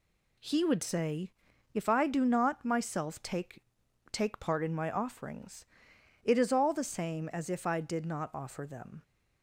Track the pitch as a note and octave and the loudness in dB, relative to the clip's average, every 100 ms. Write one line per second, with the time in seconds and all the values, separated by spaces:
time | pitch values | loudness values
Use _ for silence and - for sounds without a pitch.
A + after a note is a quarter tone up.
0 | _ _ _ _ - D4 E4+ G#3 - F3 | _ _ _ _ -2 2 4 2 2 -2
1 | D#3+ D3+ F#3 _ _ _ _ G#3+ - A#3 | 0 -2 -6 _ _ _ _ -2 2 4
2 | D4 C4 B3+ A#3+ B3+ D4 A#3 A#3+ A#3 F3+ | 4 4 4 6 4 0 0 0 0 -4
3 | D3+ - - F3+ - - _ _ _ _ | -4 -8 -4 -4 -4 -14 _ _ _ _
4 | - - G#3+ - - D#3+ D#3+ D#3+ D#3+ F#3+ | -12 -2 -2 -2 -2 0 0 0 0 -2
5 | B3 - C#3+ - - - - _ - - | -4 -6 -10 -10 -14 -18 -20 _ -20 -20
6 | _ _ - A#3+ A#3+ C4 C#4+ D#4+ C#4 - | _ _ 2 4 6 4 4 2 -4 -4
7 | E3 D#3+ D#3+ E3+ D#3+ F3+ F3 E3 D#3 E3 | -4 -2 -4 -4 -4 -2 0 -2 -2 -4
8 | E3 D3+ D#3 D3+ C3+ - C#3+ C3 - D#3 | -2 -4 -4 -6 -8 -8 -10 -10 -12 -16
9 | _ _ _ _ | _ _ _ _